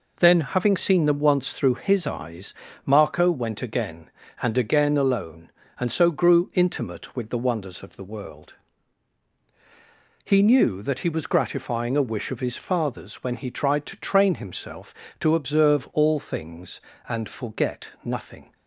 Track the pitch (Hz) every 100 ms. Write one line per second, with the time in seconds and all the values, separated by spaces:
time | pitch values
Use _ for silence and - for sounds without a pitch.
0 | _ _ 175 175 139 190 208 196 - 185
1 | 151 143 147 143 - - 135 123 - 196
2 | - 80 78 85 95 - - - - 139
3 | 151 - 180 147 113 107 117 123 101 82
4 | 82 _ - - 120 110 113 151 147 147
5 | 135 117 85 80 80 _ _ - 120 -
6 | 175 147 175 170 180 - 180 - 127 87
7 | - - 110 120 123 113 92 90 92 -
8 | 95 107 87 76 76 - _ _ _ _
9 | _ _ _ _ _ _ _ _ _ _
10 | _ _ - 196 208 262 151 95 113 135
11 | 170 156 - 165 113 104 - 117 120 139
12 | 123 110 - 123 123 - - 180 151 104
13 | 92 - 127 120 127 - 143 147 - -
14 | - 196 202 131 98 - - 85 101 -
15 | - _ 156 160 135 151 151 147 - -
16 | 151 156 - 107 80 82 90 - - -
17 | - 117 110 - 113 - 135 - - -
18 | 127 120 - 85 - _